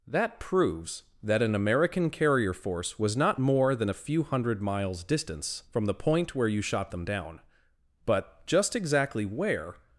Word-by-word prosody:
That 230 Hz, +1 st, 0 dB
proves 85 Hz, -, 0 dB, 0.2 s
that 110 Hz, +1 st, +2 dB
an 110 Hz, -3 st, +3 dB
American 165 Hz, -, +3 dB
carrier 140 Hz, -, +3 dB
force 90 Hz, -1 st, -5 dB
was 105 Hz, -1 st, 0 dB
not 145 Hz, -1 st, +3 dB
more 135 Hz, 0 st, +4 dB
than 110 Hz, -4 st, -1 dB
a 100 Hz, 0 st, -4 dB
few 160 Hz, +6 st, 0 dB
hundred 120 Hz, -8 st, -1 dB
miles 100 Hz, -3 st, -3 dB
distance 95 Hz, -, -3 dB
from 115 Hz, -3 st, -1 dB
the 100 Hz, -, 0 dB
point 155 Hz, +10 st, +1 dB
where 120 Hz, -4 st, +2 dB
you 105 Hz, 0 st, 0 dB
shot 100 Hz, 0 st, -2 dB
them 85 Hz, -1 st, -8 dB
down. 85 Hz, -6 st, -5 dB, 0.6 s
But -, -, -2 dB
just 200 Hz, +4 st, +3 dB
exactly 140 Hz, -, +1 dB
where 100 Hz, +2 st, -3 dB
110 Hz, 170 wpm, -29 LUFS, 100-150 Hz, 0.6 s, more